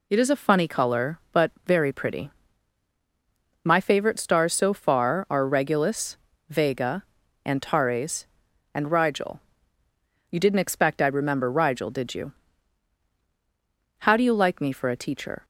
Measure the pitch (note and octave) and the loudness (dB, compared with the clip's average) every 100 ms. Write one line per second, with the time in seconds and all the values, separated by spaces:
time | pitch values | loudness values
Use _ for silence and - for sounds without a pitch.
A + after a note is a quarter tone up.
0 | _ G#3 B3+ C#4+ - F#3+ E3 - B2 A#2+ | _ 0 2 2 4 4 2 0 0 0
1 | B2+ E3 _ E3+ D#3+ _ - F3 C#3+ - | -2 -6 _ 0 0 _ 0 0 0 -2
2 | A#2 D2 C#3 _ _ _ _ _ _ _ | -6 -6 -12 _ _ _ _ _ _ _
3 | _ _ _ _ _ _ E3 F3 - G3+ | _ _ _ _ _ _ 2 2 4 2
4 | G#3+ - - E3+ E3 - G3 G3+ - C3 | 2 -4 0 2 2 0 -2 0 0 2
5 | B2 E3+ - C#3+ C3+ C3+ C#3 D3+ D#3+ A3+ | 2 -2 -2 -2 0 0 0 0 -2 -2
6 | - - _ _ _ D#3+ D3 C3 B2 F3 | -10 -12 _ _ _ 0 0 0 -4 -4
7 | - _ _ _ - C#3 - D#3+ B2+ A#2+ | -10 _ _ _ -4 -4 0 0 0 -2
8 | D3+ - - _ _ _ _ C#3+ D3 E3 | -6 -10 -12 _ _ _ _ -8 -2 2
9 | D#3+ C#3 - - _ _ _ _ _ _ | 0 -2 -12 -14 _ _ _ _ _ _
10 | _ _ _ F3 G3 G3+ F3 - D#3+ - | _ _ _ 0 2 2 -2 0 0 2
11 | C#3 C#3 C#3+ C#3 B2 C#3+ D#3 B2 G2+ C3 | 0 0 0 0 0 2 0 0 -6 -6
12 | B2 - C#3 - _ _ _ _ _ _ | -6 -8 -10 -14 _ _ _ _ _ _
13 | _ _ _ _ _ _ _ _ _ _ | _ _ _ _ _ _ _ _ _ _
14 | - A3+ B3 A3 F#3 - C#3+ C3 B2+ B2 | 2 4 2 4 2 0 -6 -2 -4 -4
15 | - C#3 - - | -6 -8 -8 -12